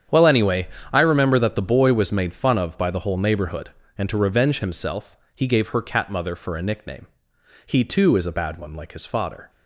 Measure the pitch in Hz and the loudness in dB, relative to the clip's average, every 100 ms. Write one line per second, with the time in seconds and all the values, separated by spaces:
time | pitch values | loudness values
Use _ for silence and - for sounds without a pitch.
0 | _ 156 165 135 101 92 90 - - 135 | _ 4 6 6 2 0 -4 -12 -2 2
1 | 160 147 135 127 113 - 95 123 131 117 | 4 4 4 4 2 0 0 4 4 4
2 | 98 101 90 - 131 113 87 - 90 90 | 2 0 -4 -2 0 0 -2 -4 -4 -2
3 | 101 92 104 104 87 78 - - _ - | -4 -2 0 0 -2 -6 -12 -20 _ -8
4 | 98 104 101 101 139 143 101 85 87 92 | -4 0 0 2 0 0 -4 -4 -4 -6
5 | - - _ _ 131 117 107 117 - 120 | -10 -20 _ _ 0 0 0 -4 -2 -4
6 | - 98 87 87 - 82 95 107 - 67 | -2 -6 -4 -8 -6 -4 -4 -6 -10 -14
7 | - _ _ _ _ - - 131 120 - | -16 _ _ _ _ -20 -2 0 2 2
8 | 196 104 87 85 80 80 80 78 76 - | 4 4 0 -4 -6 -8 -12 -14 -12 -12
9 | - 117 87 - - _ | -6 -4 -4 -8 -20 _